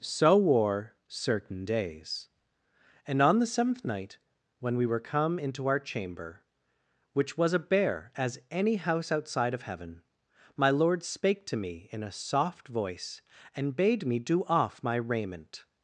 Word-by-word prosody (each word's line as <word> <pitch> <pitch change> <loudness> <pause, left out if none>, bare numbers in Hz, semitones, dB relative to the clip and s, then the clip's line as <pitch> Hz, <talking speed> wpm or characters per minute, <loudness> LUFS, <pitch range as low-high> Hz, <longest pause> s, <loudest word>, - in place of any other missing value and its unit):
"So 155 +4 +6
wore 110 - +3
certain 100 -5 -3
days; 95 -7 -4 0.8
and 140 -1 +1
on 140 +10 +8
the 240 - +4
seventh 245 +2 0
night, 95 -3 -6 0.4
when 120 -1 -2
we 125 0 +2
were 115 0 0
come 150 +8 0
into 135 -3 -4
our 135 +1 +3
chamber, 90 -11 -8 0.7
which 140 +1 -1
was 170 +1 +3
a 180 - +4
bare 190 +4 +1
as 130 -2 -2
any 200 +7 +1
house 165 -3 -1
outside 150 -6 0
of 125 - -4
heaven, 85 -4 -11 0.6
my 135 -1 +6
lord 165 +5 +3
spake 195 +3 0
to - - -3
me 90 -6 -7
in 110 - -8
a 105 -1 -8
soft 150 - -2
voice, 105 -8 -5 0.3
and 140 -1 -3
bade 210 - +3
me 120 -1 0
do 165 +10 +1
off 165 0 +1
my 120 -2 -1
raiment. 110 -9 -5
135 Hz, 160 wpm, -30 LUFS, 110-165 Hz, 0.8 s, on